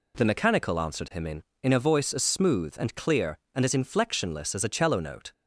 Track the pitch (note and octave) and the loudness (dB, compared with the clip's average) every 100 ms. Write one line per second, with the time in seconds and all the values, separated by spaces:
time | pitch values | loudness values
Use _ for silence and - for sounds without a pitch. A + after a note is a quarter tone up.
0 | _ - A3+ G#2+ A3+ G3+ - E2+ D#2+ - | _ 0 2 4 2 2 0 -2 -2 -6
1 | D#2 F2 D#2+ D#2 - _ C3 C3 C#3+ D3+ | -8 -6 -6 -8 -12 _ 2 2 4 2
2 | C3+ - - - F#3+ G#2+ D#2 - A#2 - | 0 -2 -2 2 2 2 -2 -4 -6 -4
3 | - C#3+ E2 D#2 _ C3+ B2+ C3+ C3 G3 | 0 2 0 -6 _ -2 0 0 0 0
4 | A3+ - F#2 D2+ - G2 G#2+ - E3 A2 | 0 -2 -4 -4 -6 -4 -4 0 2 2
5 | D2+ B1 - _ | -2 -10 -16 _